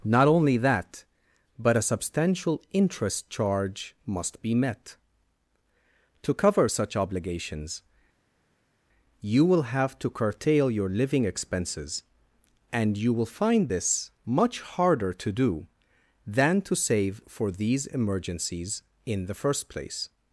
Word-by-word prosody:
Not 120 Hz, +6 st, +6 dB
only 150 Hz, -5 st, +6 dB
that, 115 Hz, -8 st, 0 dB, 0.5 s
but 115 Hz, 0 st, +3 dB
a 115 Hz, -, +4 dB
substantial 155 Hz, -, 0 dB
interest 110 Hz, -, 0 dB
charge 100 Hz, -2 st, -3 dB
must 90 Hz, -4 st, -5 dB
be 115 Hz, +1 st, -1 dB
met. 125 Hz, -1 st, -1 dB, 1.3 s
To 145 Hz, -, +1 dB
cover 205 Hz, +5 st, +4 dB
such 105 Hz, -2 st, -2 dB
obligations, 85 Hz, -5 st, -4 dB, 1.4 s
you 120 Hz, +10 st, +4 dB
will 180 Hz, -2 st, +5 dB
have 135 Hz, +1 st, -2 dB
to 130 Hz, -, -2 dB
curtail 135 Hz, +6 st, +2 dB
your 100 Hz, -4 st, -1 dB
living 130 Hz, +6 st, +1 dB
expenses, 90 Hz, -5 st, -4 dB, 0.7 s
and 110 Hz, -3 st, +1 dB
you 120 Hz, +3 st, +2 dB
will 115 Hz, 0 st, -2 dB
find 210 Hz, -5 st, +2 dB
this 90 Hz, -6 st, +1 dB, 0.2 s
much 235 Hz, -, +1 dB
harder 160 Hz, -, +1 dB
to 100 Hz, +3 st, -5 dB
do 100 Hz, -, 0 dB, 0.6 s
than 140 Hz, -, +3 dB
to 185 Hz, -1 st, -2 dB
save 110 Hz, -, +1 dB
for 110 Hz, -5 st, -3 dB
these 115 Hz, +9 st, -1 dB
emergencies 95 Hz, -, -3 dB, 0.2 s
in 100 Hz, -6 st, -4 dB
the 100 Hz, -, -7 dB
first 140 Hz, +3 st, -1 dB
place. -, -, -7 dB
115 Hz, 125 wpm, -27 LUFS, 95-140 Hz, 1.4 s, Not